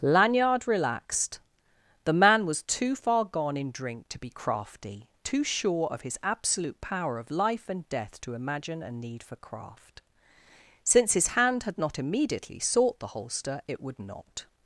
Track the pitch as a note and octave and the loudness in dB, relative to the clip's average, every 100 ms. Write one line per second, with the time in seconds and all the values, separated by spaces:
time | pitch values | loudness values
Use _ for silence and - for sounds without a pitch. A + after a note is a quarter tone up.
0 | C#3 E3+ A3 B3 B3+ B3+ A#3+ G#3 C3+ A#2 | 6 6 6 6 4 2 2 2 2 -2
1 | - - - - _ _ _ _ _ _ | -4 -2 -2 -6 _ _ _ _ _ _
2 | - E3 G3 A3 F#3 D3+ - - B3 C4+ | 2 8 8 8 2 -4 -4 -2 0 0
3 | - A#3 G#3 E3 D3 C#3+ C#3 B2 C3 A#2 | 2 2 2 -2 -2 -2 -4 -6 -8 -8
4 | - - B2 - - A2 G#2 - G#2+ G2+ | -12 -12 -12 -6 -2 -2 -4 -12 -12 -12
5 | A2+ _ - C#4 D4 - G#3 E3+ E3 A#2 | -16 _ -2 0 0 0 0 0 0 -2
6 | B2+ - F#3+ G#3+ - - D#3+ - - F#3+ | -8 -4 -4 -2 -2 -2 -2 -6 -6 -4
7 | E3 A#2 A2+ D#3 G#3+ A#3 - F#3 D#3+ C3 | -2 -4 -4 0 0 0 -6 -8 -4 -4
8 | G#2 - - A#2+ C3 D3 D#3 E3 D#3+ A#2+ | -4 -10 -10 -6 -6 -6 -6 -8 -8 -8
9 | A#2 A#2 - A#2+ - A2 - A2 - - | -10 -12 -14 -16 -12 -14 -14 -18 -20 -20
10 | _ _ _ _ - - - _ - A#3+ | _ _ _ _ -20 -20 -20 _ 6 6
11 | A3+ F#3 - - B3 B3 A3 F3+ D#3 - | 6 2 2 2 2 2 -4 -2 -2 -2
12 | C#3 A3 D4 A#2 - - - A#3 B3 - | -2 0 0 -4 -8 -6 0 4 2 0
13 | G#2 A2 A#2 - - C#3 - C3 C3+ B2 | -8 -8 -8 -6 -6 -8 -8 -8 -8 -10
14 | G2+ - - - - _ | -12 -12 -12 -16 -16 _